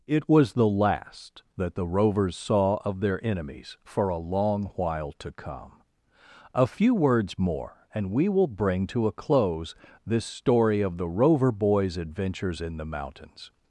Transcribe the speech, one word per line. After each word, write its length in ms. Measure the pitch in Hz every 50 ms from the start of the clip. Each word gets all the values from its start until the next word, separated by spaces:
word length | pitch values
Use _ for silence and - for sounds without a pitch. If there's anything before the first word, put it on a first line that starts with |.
| _
It 200 | - 151 156 -
was 260 | - 156 156 143 104 -
the 140 | 127 113
last 760 | 107 101 98 104 101 87 - - - - - - - _ - _ _ _
that 180 | - 92 87 -
the 100 | - 90
Rovers 500 | 85 87 98 104 110 95 104 98 90 87
saw 440 | - - - 110 101 98 95 101 - -
of 180 | 101 95 95
their 220 | 104 101 95 - -
enemies 540 | 110 104 90 78 69 64 64 - - - _ _
for 260 | - - 117 104 95
a 80 | 87
long 540 | 82 82 82 92 98 101 107 104 101 101 92 -
while 360 | - 90 82 80 78 76 71 - _
to 120 | - 85
come. 520 | - - - 90 69 64 - - - _ _ _ _ _ _ _ _ _ - - - - - - -
A 120 | - 131
few 280 | - - - 196 247 254
words 420 | 202 151 135 123 117 104 87 -
more 400 | - 92 90 80 69 58 - - _ _ _ -
and 160 | 110 101 92
we 200 | 98 127 170 208
will 180 | 196 196 190
bring 400 | 147 107 - 104 98 92 92 95
to 180 | - - 123 110
a 60 | 107
close 640 | - - - - 151 135 107 90 82 80 82 - - _ - - - _ _
this 200 | 95 113 113 -
story 540 | - - - _ 135 120 117 113 110 107 104
of 160 | 101 95 87
the 120 | 85 90 85
Rover 420 | 85 98 127 156 165 131 131 131
boys' 460 | 113 101 107 104 104 101 98 95 82
adventures 640 | 92 85 80 78 - 98 95 90 - 101 92 85 80
in 160 | 85 82 82
the 80 | 80 78
mountains. 680 | 78 76 73 71 67 - - 76 76 _ - - - _ _ _ _